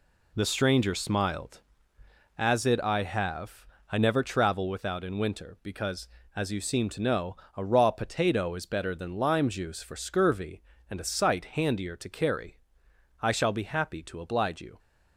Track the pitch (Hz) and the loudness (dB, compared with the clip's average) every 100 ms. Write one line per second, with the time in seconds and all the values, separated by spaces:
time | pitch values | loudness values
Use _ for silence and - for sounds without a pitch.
0 | _ _ _ 104 101 - 131 135 101 90 | _ _ _ -2 -2 2 4 6 4 -2
1 | - 101 95 82 - - _ _ _ _ | 0 2 2 -2 -10 -18 _ _ _ _
2 | - _ _ - 113 120 120 120 107 104 | -20 _ _ -2 2 2 4 2 2 0
3 | 95 104 92 78 101 - - - _ 107 | 0 -2 -2 -4 -10 -16 -20 -20 _ 4
4 | 113 123 135 131 107 95 95 95 101 90 | 4 4 2 4 4 4 -2 -2 -4 -4
5 | 90 98 107 98 90 - 101 - 104 90 | -4 -2 -2 -2 -12 -14 -14 -4 -4 -4
6 | - - - - 98 101 - 131 107 101 | -12 -20 -12 -6 -4 -4 0 0 0 -2
7 | 117 110 87 - - - 98 123 117 - | 0 0 -2 -12 -14 -8 2 6 6 2
8 | 110 - 175 123 87 90 - 104 95 90 | -8 0 2 2 -2 -4 -4 -4 -2 -4
9 | 90 92 135 160 139 95 82 80 - - | -6 -2 0 2 2 0 -8 -10 -12 -10
10 | - 185 185 104 80 90 - - - 90 | -2 2 2 2 -6 -12 -20 -20 -10 -8
11 | 90 - 190 92 - - 156 107 90 85 | -4 2 2 2 -2 -2 0 0 -4 -10
12 | 98 - 156 82 - - _ _ _ _ | -14 -2 -2 -2 -8 -18 _ _ _ _
13 | _ _ 113 113 117 107 95 156 156 82 | _ _ 0 2 2 0 -4 -4 -4 -8
14 | - 82 87 117 101 85 - - _ _ | -12 -12 -2 0 0 -4 -16 -18 _ _
15 | _ | _